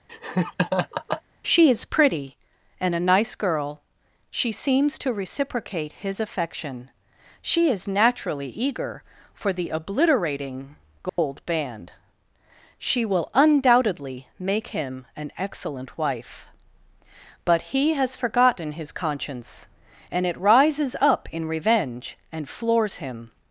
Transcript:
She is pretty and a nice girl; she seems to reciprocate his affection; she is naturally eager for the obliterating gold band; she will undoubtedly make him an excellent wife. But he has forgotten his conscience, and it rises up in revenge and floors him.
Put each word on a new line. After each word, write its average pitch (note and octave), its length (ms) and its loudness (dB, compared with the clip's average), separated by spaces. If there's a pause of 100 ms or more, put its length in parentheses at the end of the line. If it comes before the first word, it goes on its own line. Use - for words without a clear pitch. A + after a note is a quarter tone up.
(1500)
She E4 220 6
is A3 160 2
pretty E3 520 0 (420)
and F3 160 0
a F3 140 0
nice G#3 260 2
girl; D3+ 480 -2 (480)
she A#3 200 -2
seems C#4 460 2
to C4 160 -2
reciprocate G3+ 800 -4
his G3 260 -6
affection; D#3 720 -4 (540)
she E4+ 260 2
is G3+ 180 0
naturally F#3+ 640 0
eager C#3+ 560 -4 (300)
for - 180 -2
the F3 160 -4
obliterating D#3 1080 0 (260)
gold D3+ 420 -2
band; B2+ 480 -4 (840)
she - 260 -2
will F#3+ 300 0
undoubtedly A#3+ 920 4 (120)
make G3 300 -2
him C3 360 -4 (120)
an D3+ 200 -6
excellent B2+ 640 -6
wife. C3+ 500 -4 (960)
But E3+ 160 4
he C#4 320 0
has C4+ 240 0
forgotten A3+ 560 2
his D3+ 180 -8
conscience, C#3+ 760 -6 (440)
and F3+ 140 0
it F3 160 -2
rises C4 600 4
up C4+ 320 2
in D#3+ 140 -4
revenge D#3+ 720 0 (120)
and D#3 180 -8
floors A3+ 540 -2
him. A#2 300 -10 (200)